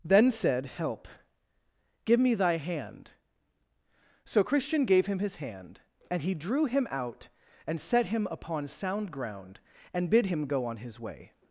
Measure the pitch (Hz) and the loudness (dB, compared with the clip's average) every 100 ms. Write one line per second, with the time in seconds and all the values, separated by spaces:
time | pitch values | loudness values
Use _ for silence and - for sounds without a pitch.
0 | 151 196 247 - 160 127 135 - 156 110 | 6 6 6 4 2 0 -4 -4 -4 -4
1 | - - _ _ _ _ _ _ _ _ | -12 -20 _ _ _ _ _ _ _ _
2 | - 233 254 208 180 165 147 165 104 101 | 2 4 4 4 2 2 -2 -6 -6 -12
3 | - _ _ _ _ _ _ _ _ _ | -20 _ _ _ _ _ _ _ _ _
4 | _ _ - 214 196 277 - 311 220 185 | _ _ 0 0 2 0 2 0 4 4
5 | 190 190 202 - 139 98 90 92 _ _ | 4 -2 -4 -4 -10 -10 -14 -20 _ _
6 | _ 175 156 165 160 269 285 269 247 135 | _ -2 -2 -4 -2 0 0 0 -2 -4
7 | 123 - - _ _ _ - 160 - 240 | -4 -8 -20 _ _ _ -6 -6 0 0
8 | 202 220 208 160 - 156 143 - 190 208 | 2 -2 -4 -6 -6 -6 -6 -6 -6 -4
9 | 208 139 117 101 92 98 _ - - 180 | -6 -6 -6 -8 -14 -20 _ -20 -8 -4
10 | 175 220 202 160 143 139 120 110 120 110 | 4 4 4 -2 0 -2 -2 -6 -10 -10
11 | 110 78 92 _ _ | -10 -10 -18 _ _